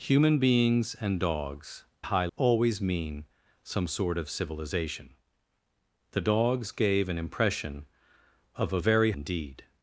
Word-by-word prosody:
Human 150 +2 +6
beings 120 -2 +4
and 100 -4 -1
dogs, 75 -5 -4 0.2
high, 90 -2 0
always 120 -4 +3
mean 80 -5 -3 0.4
some 90 - -3
sort 85 +1 -1
of 80 -3 -4
civilization. 80 -2 -5 1.0
The - - 0
dogs 115 +2 +1
gave 100 -4 +1
an 85 -2 -3
impression 75 -3 -2 0.7
of - - -2
a 95 - +1
very 110 +3 +4
indeed. 75 -5 -7
95 Hz, 120 wpm, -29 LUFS, 80-115 Hz, 1.0 s, Human